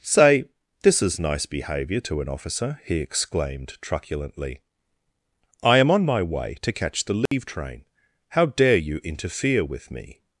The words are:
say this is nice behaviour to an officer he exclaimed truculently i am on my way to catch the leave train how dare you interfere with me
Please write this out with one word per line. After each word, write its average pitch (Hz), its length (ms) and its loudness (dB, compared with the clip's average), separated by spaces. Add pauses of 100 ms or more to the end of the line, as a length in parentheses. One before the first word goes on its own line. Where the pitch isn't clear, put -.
say 143 420 6 (360)
this - 220 4
is 92 160 -2
nice 76 260 -2
behaviour 73 540 -6
to 78 220 -4
an 67 80 -6
officer 117 540 -8
he 87 120 -4
exclaimed 69 840 -6
truculently 71 800 -8 (1000)
i 120 160 6
am 135 140 6
on 196 140 4
my 120 180 0
way 69 400 -4
to 117 100 -2
catch - 320 -4
the 101 80 -4
leave 123 320 -2
train 65 400 -12 (440)
how 165 180 2
dare 127 300 4
you 76 260 -2
interfere 92 600 -2
with 69 280 -8
me - 300 -14 (180)